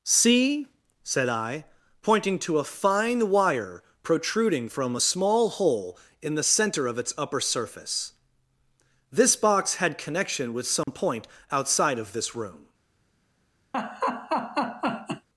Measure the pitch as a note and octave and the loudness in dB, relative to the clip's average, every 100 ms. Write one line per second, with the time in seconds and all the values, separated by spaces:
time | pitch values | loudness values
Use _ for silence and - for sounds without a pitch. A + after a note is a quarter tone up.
0 | - - A#3 B3 C4+ D4 C#4 _ _ _ | 2 4 6 6 4 0 -6 _ _ _
1 | - C#3+ B2 A#2 A2+ D3 - _ _ _ | -4 0 0 -2 -4 -8 -12 _ _ _
2 | - G#3+ G3 F#3 - D3+ - - G3 G3 | 2 2 2 -4 0 -2 -2 0 2 2
3 | A3+ B3 G#3+ G3 F#3 C3 F#2+ F2 _ _ | 0 0 2 4 4 0 -4 -14 _ _
4 | - E3 - G#3+ A3+ D3 A2+ - B2+ A#2+ | 0 0 2 0 0 0 -4 -4 -4 0
5 | - F3+ G3 A3+ A3 - F#3 A2+ F2+ - | 0 0 2 2 2 2 2 2 -4 -12
6 | - _ D3+ D3+ C#3+ - G#3+ D3+ B2 A#2 | -20 _ -4 -2 2 2 2 0 -2 -4
7 | A#2 - C#3+ C3+ - C#3 G#2+ F2 - - | -6 -6 -4 -2 -2 -4 -6 -10 -8 -6
8 | - _ _ _ _ _ _ _ _ _ | -6 _ _ _ _ _ _ _ _ _
9 | _ C3+ B3+ - A3 G3 F#3+ - F3 - | _ 4 4 6 4 4 2 0 -2 -2
10 | - D#3+ G3 - B2 A#2 A#2+ - D3+ - | -6 -4 -4 -4 -4 -4 -2 -2 -2 -2
11 | F#3 A#2 - - - C#3 C3 - D#3+ A#2+ | -2 -2 -8 -20 -2 -2 2 2 2 2
12 | G#2+ A2+ - A#2+ G#2 D2+ C#2+ _ _ _ | -4 -6 -6 -6 -8 -12 -20 _ _ _
13 | _ _ _ _ _ _ _ B3+ - - | _ _ _ _ _ _ _ -8 -8 -4
14 | C5 A#3+ - D#4+ - D4 - - C4+ - | -4 -4 -4 -4 -2 -4 -4 -4 -6 -6
15 | - - _ | -10 -12 _